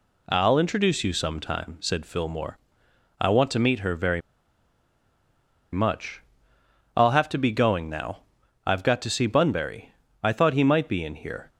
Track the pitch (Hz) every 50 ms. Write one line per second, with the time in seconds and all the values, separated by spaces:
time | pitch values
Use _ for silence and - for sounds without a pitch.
0 | _ _ _ _ _ - - 90 95 107 131 147 170 170 - 208 202 190 156 -
1 | - 98 85 - - 80 80 80 - - 82 82 82 - 85 82 - - 87 85
2 | 76 - - 90 82 82 80 78 76 - - _ _ _ _ _ _ _ _ _
3 | _ _ _ _ - 95 104 123 139 - - 113 117 127 127 110 98 92 87 82
4 | 95 90 87 85 - _ _ _ _ _ _ _ _ _ _ _ _ _ _ _
5 | _ _ _ _ _ _ _ _ _ _ _ _ _ _ - 92 110 107 78 -
6 | - - - - _ _ _ _ _ _ _ _ _ _ _ _ _ _ _ -
7 | 117 117 127 151 156 - - 143 131 123 110 117 120 113 98 87 80 80 78 76
8 | 62 64 - - _ _ _ _ _ _ _ _ _ 92 95 92 - 127 123 120
9 | - 113 - - 127 110 101 139 170 160 101 85 76 64 52 - - - _ _
10 | _ _ _ _ - 110 110 - 170 156 135 139 139 139 147 165 156 - 107 90
11 | 80 76 76 73 - - - - - - _